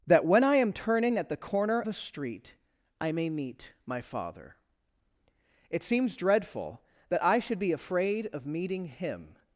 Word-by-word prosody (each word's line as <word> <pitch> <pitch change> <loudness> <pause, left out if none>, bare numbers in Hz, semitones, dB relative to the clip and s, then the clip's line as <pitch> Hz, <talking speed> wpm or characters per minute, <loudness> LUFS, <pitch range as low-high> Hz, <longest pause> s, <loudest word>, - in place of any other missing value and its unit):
"That 175 - +8
when 205 +9 +8
I 280 +1 +6
am 245 -7 +4
turning 230 +2 +2
at - - -2
the 150 - -3
corner 215 +6 0
a 220 - -3
street 135 -9 -8 0.4
I 160 0 -1
may 165 0 -1
meet 140 -6 -7
my 125 -1 -5
father. 120 - -9 1.1
It 170 0 -3
seems 240 +2 +1
dreadful 200 +3 0 0.3
that - - +1
I 230 - +6
should 230 -3 -4
be 185 -5 +1
afraid 195 +7 -1
of 145 -7 -10
meeting 180 +4 -4
him. 85 - -9
185 Hz, 165 wpm, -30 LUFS, 155-225 Hz, 1.1 s, That